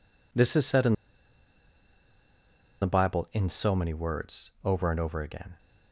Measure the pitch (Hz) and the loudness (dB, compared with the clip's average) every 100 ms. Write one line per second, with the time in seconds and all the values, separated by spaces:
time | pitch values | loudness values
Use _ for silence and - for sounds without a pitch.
0 | _ _ _ 117 123 - - 135 127 107 | _ _ _ 2 4 4 4 2 4 0
1 | _ _ _ _ _ _ _ _ _ _ | _ _ _ _ _ _ _ _ _ _
2 | _ _ _ _ _ _ _ _ 95 95 | _ _ _ _ _ _ _ _ 0 2
3 | 92 87 - 110 92 - 107 95 82 80 | 2 0 -4 -2 -2 0 0 0 -2 -4
4 | 82 78 - - - _ 98 92 87 82 | -4 -6 -6 -10 -10 _ -4 0 0 -2
5 | 82 80 73 - - - _ _ _ | -4 -4 -8 -12 -14 -18 _ _ _